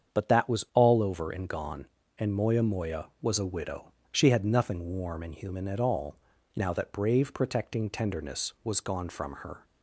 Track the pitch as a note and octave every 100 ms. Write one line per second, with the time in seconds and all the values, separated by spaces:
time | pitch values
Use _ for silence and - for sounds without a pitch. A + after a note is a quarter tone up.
0 | _ - - A#2 - A2+ - - A#2+ A#2+
1 | G2+ F2 E2 F2+ F2+ D#2 D2 C#2+ C#2 _
2 | _ - G#2 G2 A2 A#2 A2+ F#2 E2 D#2
3 | - _ A2+ G#2 F#2+ F2 D2+ C#2+ - _
4 | _ - C#3+ A#2+ G2+ A#2+ - F2+ F2 F#2+
5 | F2+ E2 E2 D2+ G2 F#2 G2 G2 B2 E2+
6 | D2 - _ _ _ - F#2 F2 - -
7 | G#2+ B2 C#3 - C3 A#2 - A2+ G#2+ -
8 | G#2+ F2 D2 C2+ - _ A2+ G2 - F#2+
9 | F2 - C#2+ C#2 D#2+ D#2+ _ _